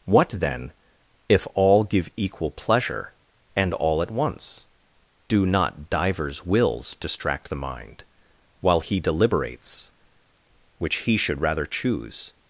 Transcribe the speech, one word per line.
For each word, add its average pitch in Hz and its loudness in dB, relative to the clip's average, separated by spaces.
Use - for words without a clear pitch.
What 120 4
then 71 -4
if 101 4
all 98 6
give 95 0
equal 92 -4
pleasure, - -2
and 92 2
all 80 2
at 87 -2
once? - -6
Do 101 4
not 90 0
divers 80 -2
wills 87 0
distract - -4
the 76 -4
mind, 60 -10
while 87 4
he 92 0
deliberates, 78 -2
which 82 -2
he 110 2
should 73 -2
rather 78 0
choose - -6